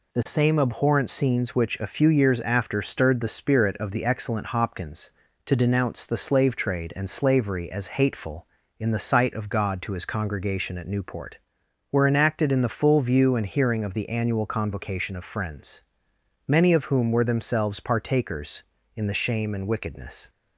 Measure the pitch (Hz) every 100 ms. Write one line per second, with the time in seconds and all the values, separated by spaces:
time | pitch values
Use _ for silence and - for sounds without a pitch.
0 | _ 123 - 156 151 156 131 - 143 143
1 | 127 - 135 123 120 127 113 - 107 -
2 | 156 151 135 123 117 120 - 104 - -
3 | 131 127 113 - - 139 104 - 104 101
4 | 101 127 - 110 - 117 117 - 80 76
5 | - _ _ _ - 127 123 127 123 -
6 | - 113 - 135 135 - - 90 82 -
7 | 98 - 135 135 101 92 85 101 98 -
8 | 135 - 82 78 _ _ _ _ 113 107
9 | - 127 123 - 104 113 101 95 - 92
10 | - 110 107 98 98 95 - 90 85 101
11 | 95 87 71 - _ _ _ _ _ 139
12 | 139 143 151 - 147 131 123 - 151 151
13 | 123 131 131 123 101 143 127 113 104 101
14 | 101 117 117 113 107 110 104 95 - 92
15 | - 92 - 110 87 73 - - _ _
16 | _ _ _ _ - 151 180 165 - 135
17 | 117 117 120 117 - 117 107 101 - 113
18 | - 131 - 76 73 - _ _ _ -
19 | 104 101 - 110 107 101 95 113 80 69
20 | 62 - - _ _